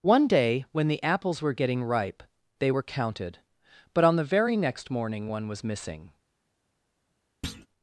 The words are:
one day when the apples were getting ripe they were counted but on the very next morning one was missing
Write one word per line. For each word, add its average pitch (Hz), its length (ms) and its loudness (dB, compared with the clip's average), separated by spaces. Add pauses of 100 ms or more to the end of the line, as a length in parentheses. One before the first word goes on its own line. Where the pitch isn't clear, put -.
one 254 240 6
day 131 440 2
when 156 160 0
the 151 160 0
apples 175 400 -2
were 147 100 0
getting 123 300 0
ripe 117 400 -2 (340)
they 135 140 2
were 131 140 0
counted 110 560 -6 (540)
but 165 120 4
on 165 100 6
the 165 80 0
very 214 320 0
next 165 340 -2
morning 110 380 -4
one 107 220 -6
was 104 160 -8
missing 82 480 -8 (1700)